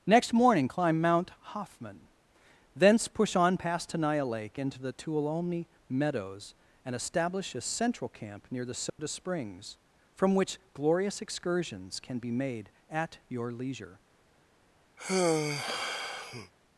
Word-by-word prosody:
Next 235 +5 +7
morning 230 - +7
climb 160 +3 +2
Mount 170 +1 +4 0.2
Hoffman; 125 - -11 0.7
thence 205 +5 +8
push 215 -2 +1
on 180 0 +6
past 170 0 -3
Tenaya 150 -4 +1
Lake 110 0 -6
into 135 -2 -4
the 130 -1 -5
Tuolumne 165 +4 -2 0.2
Meadows 105 -9 -2 0.3
and 125 - -6
establish 175 - -2
a 125 - -6
central 230 - -1
camp 105 -3 -14
near 125 -1 -5
the 125 - -7
Soda 150 -1 -5
Springs, 115 - -6 0.3
from 190 0 +3
which 190 -1 +1 0.2
glorious 170 +9 +1
excursions 175 - -3
can 130 -2 -7
be 120 0 -7
made 120 -5 -4 0.2
at 160 +1 -4
your 120 -1 -5
leisure. 115 -7 -8
150 Hz, 120 wpm, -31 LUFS, 120-175 Hz, 0.7 s, thence